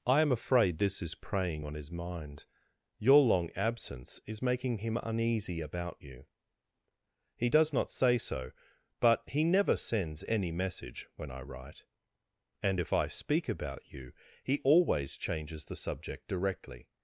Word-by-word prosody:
I 130 Hz, +5 st, +5 dB
am 155 Hz, -3 st, +3 dB
afraid 115 Hz, -7 st, +3 dB
this 100 Hz, +1 st, +1 dB
is 85 Hz, -2 st, -3 dB
preying 90 Hz, -6 st, -3 dB
on 75 Hz, 0 st, -6 dB
his 75 Hz, +1 st, -8 dB
mind: 85 Hz, -4 st, -7 dB, 0.5 s
your 135 Hz, +6 st, +8 dB
long 90 Hz, -, +3 dB
absence 100 Hz, -, -3 dB
is 110 Hz, 0 st, -7 dB
making 125 Hz, -1 st, 0 dB
him 115 Hz, +2 st, -2 dB
uneasy 115 Hz, -6 st, -1 dB
about 85 Hz, +2 st, -5 dB
you. 65 Hz, -2 st, -14 dB, 1.1 s
He 120 Hz, -, 0 dB
does 155 Hz, +2 st, +4 dB
not -, -, 0 dB
say 125 Hz, -2 st, +4 dB
so; 65 Hz, -, -2 dB, 0.5 s
but 115 Hz, -1 st, +5 dB
he 150 Hz, +3 st, +1 dB
never 185 Hz, +5 st, +4 dB
sends 85 Hz, -9 st, 0 dB
any 100 Hz, -6 st, 0 dB
message, 90 Hz, +2 st, -4 dB
when 75 Hz, -, -8 dB
I 65 Hz, +1 st, -8 dB
write; 65 Hz, +1 st, -11 dB, 0.8 s
and 95 Hz, -2 st, +1 dB
if 90 Hz, -, -3 dB
I -, -, +3 dB
speak -, -, 0 dB
about -, -, -4 dB
you, 65 Hz, -3 st, -12 dB, 0.3 s
he 140 Hz, +2 st, 0 dB
always 140 Hz, -, +4 dB
changes 80 Hz, 0 st, -4 dB
the -, -, -7 dB
subject -, -, -5 dB
directly. 90 Hz, -9 st, -4 dB
95 Hz, 155 wpm, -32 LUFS, 80-120 Hz, 1.1 s, your